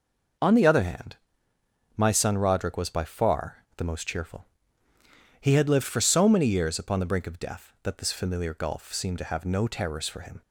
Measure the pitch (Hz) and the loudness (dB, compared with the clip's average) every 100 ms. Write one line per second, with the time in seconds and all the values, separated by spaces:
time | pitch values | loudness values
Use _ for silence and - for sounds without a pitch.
0 | _ _ _ _ 165 233 160 156 90 - | _ _ _ _ 4 6 6 6 0 -6
1 | - - _ _ _ _ _ _ _ - | -14 -18 _ _ _ _ _ _ _ 0
2 | 107 107 110 101 98 92 90 - 87 85 | 0 2 0 2 2 2 0 -4 -6 -6
3 | 80 - 113 78 - - _ - 85 80 | -6 0 0 0 -4 -14 _ -8 -6 -6
4 | - 90 82 - - _ _ _ _ _ | -6 -8 -8 -14 -20 _ _ _ _ _
5 | _ _ _ _ 143 139 147 143 - 117 | _ _ _ _ 2 4 4 2 0 -2
6 | - 165 208 208 131 95 80 - - 95 | 2 4 6 4 4 2 0 -4 -2 -2
7 | 87 92 87 85 65 - - _ 101 - | 0 -2 -4 -10 -12 -12 -18 _ -8 -6
8 | - - 95 90 85 78 78 - - - | -8 -4 -4 -4 -4 -4 -6 -6 -10 -8
9 | 95 90 80 87 90 95 117 - 87 78 | -6 -6 -6 -6 -2 -2 -2 -4 -6 -6
10 | - - - - _ | -8 -10 -16 -18 _